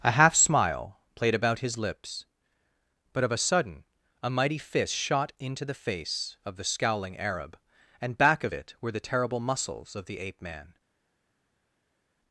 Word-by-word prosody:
A 120 - +5
half 155 +6 +9
smile - - +5
played 115 -1 +2
about 115 0 +1
his 120 -2 -4
lips, 110 -2 -6 0.9
but 130 - 0
of 125 - +1
a 120 - 0
sudden 105 - +1 0.4
a 120 - -2
mighty 135 +4 +1
fist - - -1
shot 145 -1 0
into 135 +1 -7
the 140 -1 -6
face - - -4
of 100 -2 -10
the 95 - -11
scowling 100 -5 -1
Arab, - - -5 0.5
and 125 -1 -5
back 145 +2 +6
of - - -3
it - - -10
were 115 -2 -5
the 110 - -5
terrible 125 -2 -1
muscles 130 +2 -4
of - - -9
the - - -10
ape 95 0 -10
man. 85 -1 -13
120 Hz, 165 wpm, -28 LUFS, 110-135 Hz, 0.9 s, half